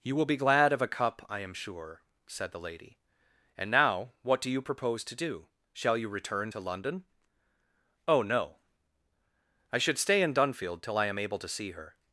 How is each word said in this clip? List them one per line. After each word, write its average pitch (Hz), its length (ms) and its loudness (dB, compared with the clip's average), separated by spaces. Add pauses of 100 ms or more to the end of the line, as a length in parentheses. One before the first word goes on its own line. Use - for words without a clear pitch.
'You 135 140 -4
will 156 100 4
be 147 120 2
glad 139 360 6
of 127 80 0
a 127 60 2
cup, - 420 -2
I 101 100 -4
am 95 140 -8
sure,' 82 480 -10 (240)
said 90 260 -8
the 90 80 -10
lady. 85 380 -12 (580)
'And 98 140 -6
now, 120 420 4 (120)
what 131 180 2
do 131 80 -2
you 131 120 0
propose 123 440 -4
to - 100 -12
do? 120 320 -8 (260)
Shall 113 240 2
you 113 120 -4
return 101 420 -4
to 107 120 -10
London?' 98 440 -6 (1000)
'Oh, 147 160 4
no! 101 360 -2 (1120)
I 123 60 0
should 147 200 2
stay 196 240 4
in 151 100 2
Dunfield 120 480 0
till 107 160 -4
I 104 100 4
am 101 120 -2
able 101 200 -4
to - 100 -10
see 98 240 -6
her.' 78 220 -14 (180)